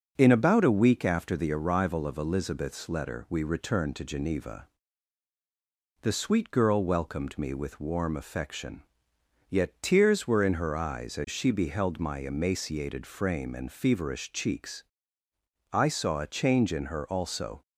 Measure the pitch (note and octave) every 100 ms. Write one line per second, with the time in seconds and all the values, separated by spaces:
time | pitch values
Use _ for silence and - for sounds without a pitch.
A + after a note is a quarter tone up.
0 | _ - B2+ A#2+ D3+ A3+ E3 G2 A#2+ A#2+
1 | G2 E2+ - E2 D#2+ D2+ E2 F2+ F#2+ E2
2 | D2 C#2 D#2 F#2+ F2 D2 C#2+ - - E2
3 | B1 A#1+ - E2 D2+ D#2+ - G2+ D#2 -
4 | C#2 C#2+ D2+ D2+ A#1+ G#1+ - _ _ _
5 | _ _ _ _ _ _ _ _ _ _
6 | A2+ - - A3 - B2+ A2 G#2 F2 F2
7 | D#2+ D2+ C#2 - C#2 C2+ C#2+ - D2 E2+
8 | E2 D2 - F#2 D#2 - B1 - _ _
9 | _ _ _ _ _ F#2+ F2 _ - F#3
10 | G#3 G#3 - G#2+ G2 E2+ E2 D2+ D#2+ B1
11 | A#1+ - D2 - C3+ G2+ D#2+ F2+ F#2+ D#2
12 | D#2+ C#2+ C2+ C#2+ F2+ F#2 - D2+ C#2+ C2
13 | B1+ - G2 D#2+ B1+ B1 C2 - C3+ G#2
14 | D2+ B1+ - - - C#2+ - - _ _
15 | _ _ _ _ _ _ _ G2+ D3 -
16 | G2 D2+ D2+ - C#3 B2+ G#2+ D#2+ C#2 D#2
17 | - F#2 E2+ - A1 G#1+ _